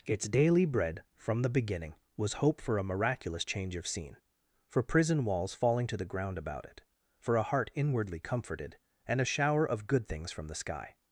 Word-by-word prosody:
Its 105 0 -1
daily 160 - +6
bread, 115 - -1
from 115 +1 -1
the 130 - +2
beginning, 100 - -1 0.2
was 105 0 0
hope 150 +2 +3
for 115 -5 0
a 100 - 0
miraculous 95 -2 -1
change 95 -3 -4
of 85 - -7
scene, - - -5 0.5
for - - +2
prison 160 -4 +4
walls 95 -1 -1
falling 120 +1 +3
to - - -4
the 95 - -4
ground 95 +1 -5
about 75 -5 -7
it, - - -19 0.4
for 120 -1 +1
a 110 - +4
heart 130 0 0
inwardly 115 - 0
comforted, 120 +6 -5 0.3
and 120 +3 +1
a 130 - +4
shower 150 +3 +4
of 110 -7 -3
good 130 -5 +2
things 80 +2 -7
from 75 -2 -9
the 80 - -10
sky. - - -7
110 Hz, 200 wpm, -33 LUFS, 95-130 Hz, 0.5 s, daily